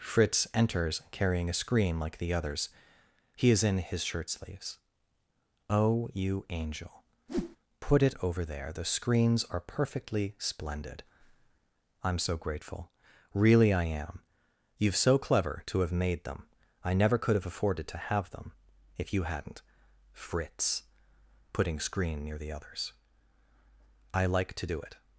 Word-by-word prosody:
(Fritz 110 -2 +4
enters 85 -9 +1
carrying 90 -2 0
a - - -3
screen 95 -3 +2
like 80 0 -5
the 85 0 -2
others. 75 -4 -1 0.7
He 125 - +6
is 110 -2 +6
in 100 -3 +3
his 90 -3 -3
shirt - - -3
sleeves.) - - -8 0.9
Oh, 110 +3 +3
you 95 0 -2
angel! 80 -3 -7 0.8
Put 145 -1 +5
it 135 -1 +5
over 90 -1 -1
there. 75 0 -8
The 85 +1 -8
screens 115 +3 +4
are 90 - -2
perfectly 110 -3 -3
splendid. 75 -1 -5 1.0
I'm 90 -1 0
so 85 0 0
grateful. 75 -2 -8 0.4
Really 110 0 +8
I 90 -2 +2
am. 75 -3 -6 0.6
You've 105 -3 +2
so 130 +1 +7
clever - - +1
to 95 - 0
have 90 0 0
made 90 0 0
them. - - -10 0.3
I 90 - -1
never 105 +5 +5
could 110 -1 +2
have 95 -2 0
afforded 95 +2 -2
to - - -9
have 100 -4 -2
them - - -14 0.4
if - - -6
you 95 -3 +1
hadn't 80 -3 -7 0.5
FRITZ - - -2 0.7
(Putting 85 -6 0
screen 80 -6 -2
near 75 0 -7
the 75 0 -8
others.) 75 - -7 1.2
I 95 0 +3
like 95 0 0
to - - -6
do - - -4
it. - - -14
90 Hz, 145 wpm, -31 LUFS, 80-105 Hz, 1.2 s, Really